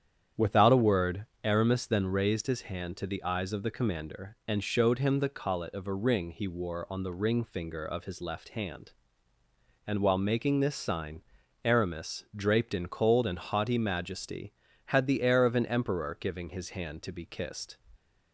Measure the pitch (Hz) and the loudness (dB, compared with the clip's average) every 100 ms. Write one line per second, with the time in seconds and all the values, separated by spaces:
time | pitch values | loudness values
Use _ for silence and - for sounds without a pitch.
0 | _ _ _ - 107 110 110 131 110 95 | _ _ _ -2 4 8 8 8 6 6
1 | 90 90 110 _ 107 104 113 120 - 107 | 2 -2 -10 _ 2 4 4 2 2 0
2 | 95 95 101 110 - 123 - 92 87 85 | 2 2 2 0 -2 -4 -4 -6 -6 -6
3 | 95 98 87 90 95 104 107 - 120 82 | -6 -4 -2 -2 -2 -4 -4 -2 -2 -2
4 | 78 - 98 - - 104 - 123 117 123 | -6 -10 -14 -14 -4 -4 0 2 2 4
5 | 139 139 135 - 98 90 85 98 95 98 | 2 0 -2 -4 -4 -2 -4 -8 -4 -2
6 | 117 113 85 - 98 87 87 85 - 95 | 0 0 -2 -6 -6 -4 -4 -6 -6 -6
7 | 92 87 107 117 113 95 82 80 78 87 | -6 -2 0 0 -2 -6 -6 -8 -6 -6
8 | 98 90 87 78 - 117 95 67 - _ | -8 -8 -8 -8 -10 -8 -8 -10 -16 _
9 | _ _ _ _ _ _ _ _ - 101 | _ _ _ _ _ _ _ _ -6 2
10 | 98 95 101 113 143 139 139 - - 85 | 4 4 2 0 0 2 0 -2 -4 -4
11 | 76 80 _ _ _ _ 117 120 95 78 | -4 -12 _ _ _ _ 2 4 2 -2
12 | - - _ 104 101 110 113 95 87 - | -10 -12 _ -2 2 2 2 -4 -4 0
13 | 110 123 110 85 - 104 107 120 110 87 | 4 4 2 -4 -2 -2 0 0 0 -2
14 | 87 90 - 92 - _ _ _ - 135 | -6 -10 -8 -10 -12 _ _ _ 0 0
15 | 131 135 123 127 123 120 117 120 120 90 | 2 2 4 4 4 2 0 0 0 -2
16 | 73 78 98 87 85 95 90 98 82 76 | -2 -4 -6 -6 -8 -8 -8 -8 -8 -8
17 | - 85 82 - 85 - - - - - | -10 -12 -12 -8 -8 -8 -14 -18 -20 -20
18 | _ _ _ | _ _ _